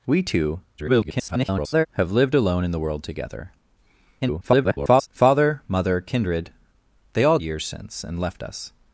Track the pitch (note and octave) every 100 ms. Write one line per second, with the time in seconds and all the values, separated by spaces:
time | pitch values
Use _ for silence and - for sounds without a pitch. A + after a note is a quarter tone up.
0 | - D#3+ F3+ F2 D2+ E2 _ - B2 B2+
1 | G#2+ - - - C3 F#2+ D2 D#3 D#3+ -
2 | F2 G#2+ C3+ C#3+ G2 F2+ F2+ E2 D#2 D2+
3 | C#2+ D2+ B1 G#1+ - _ _ _ _ _
4 | _ _ C3 D#2 - B2+ C3 - B2+ B2+
5 | - - B2+ C#3 D3+ D3 - F#2 F#2 F2+
6 | F2+ B2+ F#2 E2+ E2 _ _ _ _ _
7 | _ A#2 C#3 E3 D#2+ D#2 - - - -
8 | - E2+ F2 - A1+ - - _ _